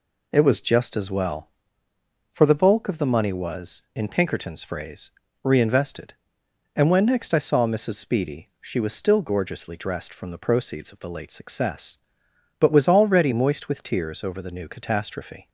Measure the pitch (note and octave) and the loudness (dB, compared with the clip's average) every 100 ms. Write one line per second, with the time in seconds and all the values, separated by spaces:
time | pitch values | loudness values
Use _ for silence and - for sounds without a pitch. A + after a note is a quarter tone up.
0 | _ _ _ C#3+ D3+ A2 - A#2 A#2+ A2 | _ _ _ 4 4 2 2 2 2 -4
1 | G2 G2 E2+ D2+ - _ _ _ _ _ | -4 -2 -2 -4 -10 _ _ _ _ _
2 | _ _ _ - D3 D3 F#3+ A3 - E3 | _ _ _ 2 4 6 4 4 -2 -4
3 | C#3 A#2+ G#2 F#2 F2 F2+ F2 - _ - | 0 2 0 -2 -6 -6 -8 -10 _ -6
4 | G#2+ - F3 G#2+ - D#2+ - D#2 D2+ D2+ | -4 -2 -2 -2 -6 -8 -8 -8 -10 -12
5 | - _ _ _ C3+ C3 A2+ B2+ C#3 - | -12 _ _ _ 2 4 4 2 0 -8
6 | - _ _ _ _ _ _ - D3+ F#3 | -16 _ _ _ _ _ _ 2 4 4
7 | A3 B3+ - D#3 - C3+ A#2 A2 - G2+ | 2 0 0 0 2 0 2 -2 -4 -6
8 | - A2+ E2 D2 - _ - B2+ G#2+ - | -2 -2 -2 -8 -16 _ -6 -4 -2 0
9 | - G#3+ D3+ G2+ F#2 F2 - E2+ G2 F2 | 2 2 2 -2 -2 -6 -8 -8 -6 -6
10 | - - F2+ E2+ - A#2+ - D#2 - G2 | -8 -10 -12 -6 0 0 0 -8 -12 -12
11 | F2+ E2+ D2+ - - - A#2 D#2 - - | -10 -10 -10 -10 -8 -4 -4 -2 -8 -8
12 | _ _ _ _ _ _ D3+ D3+ D3+ F#3+ | _ _ _ _ _ _ 4 6 6 4
13 | G#3+ F#3 D3 A#2 C3 C#3+ - C#3+ - G2+ | 6 4 2 2 0 -2 -6 -8 -2 -2
14 | D#2+ D#2 G2 F2+ F#2 F2+ E2 - - G#2 | -2 -6 -6 -6 -8 -10 -10 -12 -2 -2
15 | - - - - _ | -2 -10 -14 -18 _